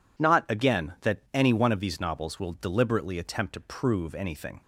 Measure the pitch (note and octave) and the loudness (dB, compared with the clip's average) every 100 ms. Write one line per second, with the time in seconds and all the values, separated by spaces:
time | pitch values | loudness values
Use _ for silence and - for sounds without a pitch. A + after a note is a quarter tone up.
0 | _ - D#3 E3 - A2 C3+ G2+ D#2 - | _ 0 4 4 2 0 2 2 -2 -2
1 | A2+ G2+ _ C3+ C3 A2 A#2+ G2+ G2 D#2+ | -2 -2 _ 2 4 6 4 2 -2 -2
2 | F2 D#2 D#2+ - F2+ E2+ G2 F#2+ A#2+ A2 | -4 -4 -6 -6 -8 -6 -2 0 2 0
3 | D#2+ F2 E2+ - G2 - - - C3+ G2+ | -2 -8 -6 -6 -6 -8 -16 -4 -2 0
4 | E2 D#2 F#2+ D2 C#2 - | -4 -6 -8 -8 -12 -12